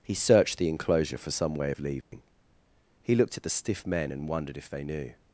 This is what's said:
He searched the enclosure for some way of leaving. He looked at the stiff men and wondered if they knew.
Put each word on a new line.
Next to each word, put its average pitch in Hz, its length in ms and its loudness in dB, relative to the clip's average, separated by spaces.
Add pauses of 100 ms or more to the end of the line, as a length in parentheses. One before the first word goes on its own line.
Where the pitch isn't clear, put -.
He 104 100 -6
searched - 440 6
the 87 120 0
enclosure 80 480 0
for - 140 -8
some 78 240 -2
way 71 160 -2
of 69 100 -4
leaving. 69 440 -8 (760)
He 120 140 2
looked 117 220 2
at - 60 -10
the - 60 -6
stiff - 360 -4
men 82 280 -2
and 71 180 -6
wondered 73 280 -4
if - 120 -14
they 71 140 -8
knew. 73 320 -6 (180)